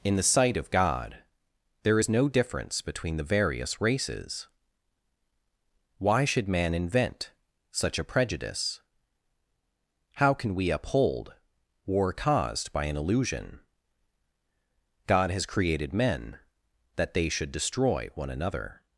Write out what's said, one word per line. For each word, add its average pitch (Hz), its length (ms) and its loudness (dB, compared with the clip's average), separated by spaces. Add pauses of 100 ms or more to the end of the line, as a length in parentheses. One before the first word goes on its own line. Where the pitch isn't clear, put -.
In 101 120 2
the 95 80 0
sight 127 340 4
of 76 140 -4
God 76 480 0 (640)
there 107 160 4
is 107 120 2
no 120 200 4
difference 120 520 -2
between 80 360 -6
the 76 80 -2
various 76 560 0
races. 98 680 -4 (1500)
Why 107 280 2
should 123 220 0
man 87 260 2
invent 87 600 -2 (380)
such - 280 -2
a 80 60 -4
prejudice? 87 760 -4 (1300)
How 139 200 4
can 98 200 -2
we 90 160 2
uphold 76 640 0 (500)
War 95 280 2
caused 87 580 -2
by 73 140 -2
an 73 120 -2
illusion? 80 640 -2 (1500)
God 92 240 4
has 95 160 -4
created 80 460 0
men 85 440 -2 (580)
that 85 200 -2
they 82 140 2
should 76 220 -4
destroy 76 640 -2
one 71 160 -6
another. 65 520 -6 (140)